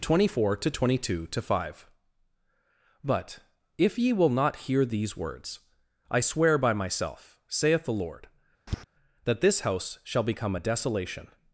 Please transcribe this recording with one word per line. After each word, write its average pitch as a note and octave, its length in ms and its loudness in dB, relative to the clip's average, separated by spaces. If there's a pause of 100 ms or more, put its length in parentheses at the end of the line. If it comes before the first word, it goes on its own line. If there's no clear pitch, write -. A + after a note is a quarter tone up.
Twenty G3 340 4
four G#2 220 2
to - 140 -2
twenty B2+ 380 0
two E2 180 -4
to - 160 -6
five F2 460 -4 (1120)
But A#2+ 360 -4 (380)
if G3+ 220 2
ye B3 140 2
will F3 180 4
not C3+ 360 0
hear C3 160 4
these A2 320 -2
words, D#2 440 -10 (500)
I B2 120 2
swear D#3 380 4
by B2+ 160 4
myself, - 760 -6
saith D#3 360 0
the B2 80 -2
LORD, F2 360 -6 (960)
that A#2 180 0
this G3 200 4
house - 420 -4
shall A#2+ 200 -2
become G#2+ 320 -2
a F2+ 60 -2
desolation. G#2+ 760 -4 (180)